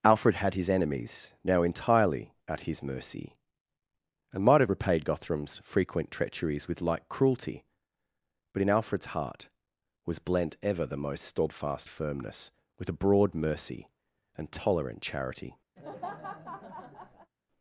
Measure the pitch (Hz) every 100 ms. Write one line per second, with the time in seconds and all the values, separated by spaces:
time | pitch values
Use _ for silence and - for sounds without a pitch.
0 | 107 110 123 92 101 95 90 92 80 69
1 | 57 - - _ 90 92 87 - - 117
2 | 101 65 57 _ - 78 - 78 69 65
3 | - - - _ _ _ _ _ _ _
4 | _ _ _ 98 107 147 123 95 95 82
5 | - 76 - 80 73 - - 101 90 87
6 | 80 - - - 80 71 - 85 85 82
7 | _ - 135 127 - - _ _ _ _
8 | _ _ _ _ _ 98 98 104 - 98
9 | - 82 69 - - _ _ _ _ _
10 | - 85 - 90 82 - 101 90 76 71
11 | 71 71 - - 80 - 73 67 - -
12 | 76 69 53 - - _ _ _ 92 80
13 | 98 101 101 80 78 76 - - - _
14 | _ _ _ - 78 - 107 87 65 52
15 | - 71 65 - 65 - _ - - -
16 | 381 392 392 - 349 392 381 - 247 -
17 | 370 - - _ _ _